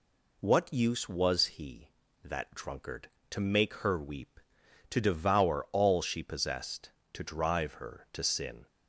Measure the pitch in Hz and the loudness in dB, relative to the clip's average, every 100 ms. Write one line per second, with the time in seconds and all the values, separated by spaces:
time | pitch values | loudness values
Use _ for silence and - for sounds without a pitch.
0 | _ _ _ _ 101 139 175 135 117 120 | _ _ _ _ 2 2 2 0 0 0
1 | - 87 90 90 - - 71 - 82 _ | -4 2 2 4 0 -2 -12 -12 -20 _
2 | _ _ - 69 - - - 69 - 60 | _ _ -8 -6 -6 -10 -8 -8 -10 -12
3 | - _ _ - 98 104 107 - 104 87 | -14 _ _ -4 2 2 2 0 0 0
4 | 71 71 - - _ _ _ - _ 131 | -2 -8 -10 -18 _ _ _ -20 _ 0
5 | 104 80 95 101 90 73 - 98 101 90 | 2 2 4 6 6 2 -2 2 4 4
6 | 78 82 76 71 - 65 - - - _ | 0 -6 -6 -4 -4 -4 -6 -12 -14 _
7 | _ - 73 76 80 85 76 - 57 - | _ -10 -8 -2 2 2 -2 -6 -12 -12
8 | - - - - 67 57 - _ | -14 -4 -2 -2 -6 -10 -18 _